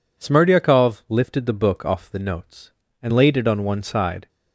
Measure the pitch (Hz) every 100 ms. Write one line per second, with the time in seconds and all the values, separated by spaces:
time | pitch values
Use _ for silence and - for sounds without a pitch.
0 | _ _ - 147 170 185 - 131 123 107
1 | _ 113 131 131 120 104 107 90 78 -
2 | - 98 98 85 - - - _ _ _
3 | 120 117 143 135 117 104 101 101 - 110
4 | 90 90 - _ _